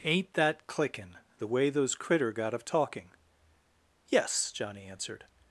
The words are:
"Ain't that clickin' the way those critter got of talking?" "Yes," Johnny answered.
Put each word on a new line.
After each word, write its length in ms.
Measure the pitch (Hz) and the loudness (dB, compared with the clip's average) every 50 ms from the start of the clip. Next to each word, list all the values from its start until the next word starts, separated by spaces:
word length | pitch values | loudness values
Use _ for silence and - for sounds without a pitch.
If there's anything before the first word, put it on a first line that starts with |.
| - | 2
"Ain't 300 | 156 160 185 185 - - | 2 2 2 0 0 2
that 340 | 180 156 151 - - _ | 2 2 2 2 -2 _
clickin' 500 | - - - 151 127 - - 101 90 85 - _ _ _ | -8 -2 -2 0 0 -2 -8 -14 -16 -18 -20 _ _ _
the 100 | _ 113 | _ -4
way 220 | 107 120 127 139 143 | 0 2 2 2 4
those 260 | 139 147 139 127 - | 4 2 0 0 -2
critter 360 | - - - 175 160 135 113 | -6 0 2 2 2 2 0
got 220 | 104 113 110 110 113 | 0 -2 -2 -2 -2
of 120 | 120 - | -4 -4
talking?" 460 | - - 160 143 - - 107 92 - - _ _ _ _ _ _ _ _ _ _ _ _ _ _ _ _ _ _ | 0 0 0 0 0 -4 -12 -14 -14 -20 _ _ _ _ _ _ _ _ _ _ _ _ _ _ _ _ _ _
"Yes," 440 | _ - 220 - - - - - - | _ 2 2 2 2 -2 -2 -4 -4
Johnny 360 | - - 110 104 101 101 98 | -4 -6 -8 -8 -8 -14 -14
answered. 380 | 95 95 95 - - - - - _ _ _ _ _ | -16 -12 -12 -12 -12 -12 -14 -16 _ _ _ _ _